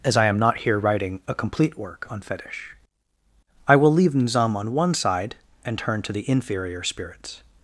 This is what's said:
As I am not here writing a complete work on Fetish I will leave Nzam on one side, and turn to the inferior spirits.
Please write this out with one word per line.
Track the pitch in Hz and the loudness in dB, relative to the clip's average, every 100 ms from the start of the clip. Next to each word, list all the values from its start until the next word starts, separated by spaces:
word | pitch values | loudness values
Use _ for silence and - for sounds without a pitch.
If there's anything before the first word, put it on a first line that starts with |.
As | 139 117 | 2 4
I | |
am | 107 104 | 4 4
not | 113 - | 2 2
here | 120 104 | -2 0
writing | 104 104 95 95 - | 2 0 -4 -8 -8
a | |
complete | - 110 - 156 - | -6 -6 0 -2 -2
work | 95 82 - | -14 -14 -12
on | 107 | -12
Fetish | - 92 - - - - _ _ _ _ _ _ _ _ - | -8 -10 -10 -14 -14 -20 _ _ _ _ _ _ _ _ 4
I | |
will | 139 151 | 6 8
leave | 156 180 | 6 4
Nzam | 139 120 120 113 | 2 2 2 2
on | 104 107 | 0 -2
one | 131 180 | 0 0
side, | 170 104 90 107 - _ _ | 0 0 -2 -4 -12 _ _
and | - 113 | -8 -6
turn | - 107 | -4 -4
to | - | -4
the | 104 117 | -6 0
inferior | 131 - 95 92 90 | 0 0 -6 -6 -6
spirits. | - - 85 - - - _ _ | -8 -8 -12 -14 -18 -18 _ _